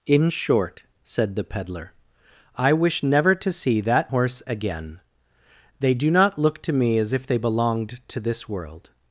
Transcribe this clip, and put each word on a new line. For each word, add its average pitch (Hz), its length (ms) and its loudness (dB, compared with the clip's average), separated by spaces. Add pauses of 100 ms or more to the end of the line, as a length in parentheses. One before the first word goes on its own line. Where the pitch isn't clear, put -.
"In 151 240 4
short," 107 500 0 (220)
said 104 320 -2
the 101 80 -2
peddler, 90 500 -10 (600)
"I 135 180 2
wish 165 300 0
never 151 320 4
to 185 160 -4
see 117 300 0
that 113 300 0
horse 127 400 -2
again; 90 540 -6 (760)
they 131 140 2
do 131 180 0
not 190 280 4
look 151 240 0
to 160 100 -2
me 120 260 2
as 107 140 0
if 131 140 -4
they 120 120 0
belonged 113 680 -2
to - 120 -6
this 113 280 -6
world." 85 400 -10 (220)